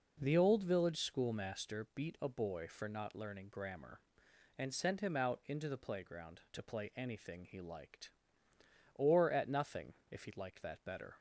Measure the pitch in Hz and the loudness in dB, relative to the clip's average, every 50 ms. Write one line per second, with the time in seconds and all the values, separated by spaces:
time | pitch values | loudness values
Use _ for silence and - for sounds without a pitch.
0 | _ _ _ - 135 139 156 170 180 196 220 220 196 170 180 175 170 170 160 - | _ _ _ -2 2 6 6 8 8 8 6 6 4 4 4 6 6 4 2 0
1 | - - - 135 127 120 113 107 98 95 95 - - - 107 107 110 _ _ - | -4 -2 0 0 2 2 0 0 -2 -4 -4 -6 -6 -6 -6 -6 -6 _ _ -4
2 | 143 165 - - 143 139 123 - 110 101 92 85 82 82 - - 107 104 107 107 | -4 -4 -4 -4 -4 -4 0 0 0 0 0 -2 -6 -8 -6 -6 -6 -4 -4 -4
3 | 107 - - - 107 104 101 98 98 101 - 98 98 95 92 82 65 - 92 - | -6 -6 -6 -6 -8 -8 -8 -10 -12 -10 -8 -6 -6 -6 -6 -8 -10 -14 -16 -18
4 | _ _ _ _ _ - - - - _ _ - 135 135 131 - - 175 202 190 | _ _ _ _ _ -20 -20 -20 -20 _ _ -6 -4 -4 -2 0 0 0 0 2
5 | 214 196 160 135 131 123 123 - _ - 143 151 151 151 135 127 - - 107 98 | -2 0 2 2 2 2 0 -2 _ -4 -4 -2 -2 -4 -4 -4 -4 -4 -4 -4
6 | 90 - 85 85 82 82 85 - - _ - - - - - 110 104 104 _ 127 | -6 -8 -10 -10 -10 -12 -14 -16 -18 _ -12 -12 -8 -4 -4 -4 -4 -4 _ -6
7 | 131 127 113 107 - - 85 87 90 - - 95 87 82 82 78 71 - - _ | -4 -4 -6 -6 -8 -10 -10 -10 -12 -10 -10 -10 -8 -8 -8 -10 -12 -16 -16 _
8 | - - _ _ _ _ _ _ _ _ _ _ - - - - _ - _ - | -18 -18 _ _ _ _ _ _ _ _ _ _ -20 -20 -20 -20 _ -20 _ 2
9 | 135 147 165 175 170 - 147 139 - - 139 143 147 - - 90 71 64 - _ | 6 8 8 8 8 6 4 2 2 2 0 0 0 0 -4 -8 -8 -8 -16 _
10 | _ _ - 101 - 104 - 95 95 92 _ - - 82 78 - _ 92 92 - | _ _ -12 -10 -10 -10 -8 -8 -8 -8 _ -8 -8 -8 -8 -8 _ -8 -8 -8
11 | - 50 - - | -8 -12 -12 -18